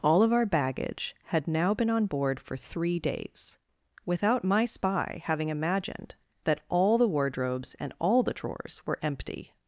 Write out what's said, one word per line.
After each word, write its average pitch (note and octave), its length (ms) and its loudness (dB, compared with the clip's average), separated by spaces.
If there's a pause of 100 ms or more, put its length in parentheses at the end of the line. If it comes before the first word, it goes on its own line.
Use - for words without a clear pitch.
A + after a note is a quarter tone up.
All D#3+ 200 6
of A3+ 100 4
our A#3+ 140 2
baggage - 680 -2 (100)
had D#3 220 0
now E3+ 280 2
been A3+ 140 0
on A3+ 180 2
board C3+ 320 0
for - 180 -8
three E3+ 400 -2
days, - 600 -6 (440)
without G3+ 400 0
my G3+ 220 2
spy F#3+ 600 -2
having D#3 240 0
imagined D#3+ 680 -4 (280)
that D#3 260 0
all F#3+ 280 4
the A#3 100 6
wardrobes C3 720 0
and C#3+ 200 -6
all A3+ 240 4
the - 100 0
drawers - 520 -8
were D#3 160 -4
empty. - 500 -6 (180)